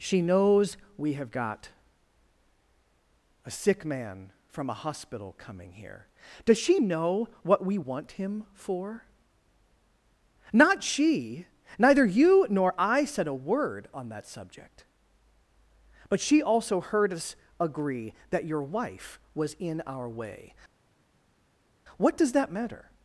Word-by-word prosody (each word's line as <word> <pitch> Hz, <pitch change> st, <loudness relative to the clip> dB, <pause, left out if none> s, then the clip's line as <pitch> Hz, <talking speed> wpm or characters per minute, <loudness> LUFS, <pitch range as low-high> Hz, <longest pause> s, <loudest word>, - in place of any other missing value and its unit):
She 190 Hz, -3 st, +1 dB
knows 200 Hz, +2 st, +4 dB, 0.2 s
we 150 Hz, -3 st, -3 dB
have 140 Hz, -3 st, -9 dB
got 115 Hz, -3 st, -7 dB, 1.8 s
a -, -, -14 dB
sick 200 Hz, -5 st, 0 dB
man 105 Hz, -10 st, -9 dB
from 145 Hz, -4 st, -9 dB
a 120 Hz, -, -8 dB
hospital 120 Hz, -, -10 dB
coming 90 Hz, -5 st, -18 dB
here 105 Hz, +2 st, -19 dB, 0.4 s
does 225 Hz, -1 st, +6 dB
she 350 Hz, -, +3 dB
know 190 Hz, -, 0 dB
what 190 Hz, +1 st, +2 dB
we 195 Hz, +1 st, -1 dB
want 150 Hz, +3 st, -9 dB
him 205 Hz, +2 st, -6 dB
for? 195 Hz, +3 st, -8 dB, 1.5 s
Not 395 Hz, -, +7 dB
she! 180 Hz, -, 0 dB, 0.3 s
Neither 275 Hz, +3 st, +7 dB
you 335 Hz, -, +6 dB
nor 185 Hz, -2 st, +2 dB
I 290 Hz, +1 st, +3 dB
said 190 Hz, -8 st, -3 dB
a 135 Hz, -3 st, -6 dB
word 105 Hz, -7 st, -3 dB
on 130 Hz, -5 st, -12 dB
that 105 Hz, -2 st, -14 dB
subject. -, -, -19 dB, 1.2 s
But 200 Hz, -2 st, +1 dB
she 300 Hz, +1 st, +4 dB
also 220 Hz, -6 st, 0 dB
heard 205 Hz, 0 st, 0 dB
us 165 Hz, -2 st, -8 dB, 0.2 s
agree 145 Hz, -9 st, -5 dB, 0.2 s
that 180 Hz, -2 st, -2 dB
your 155 Hz, -2 st, -4 dB
wife 220 Hz, -, -8 dB, 0.2 s
was 150 Hz, -1 st, -4 dB
in 165 Hz, -3 st, -6 dB
our 130 Hz, -3 st, -9 dB
way. 115 Hz, -2 st, -13 dB, 1.4 s
What 300 Hz, +4 st, +2 dB
does 320 Hz, -8 st, +2 dB
that 280 Hz, -8 st, +1 dB
matter? 225 Hz, +5 st, -9 dB
180 Hz, 130 wpm, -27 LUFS, 135-215 Hz, 1.8 s, Not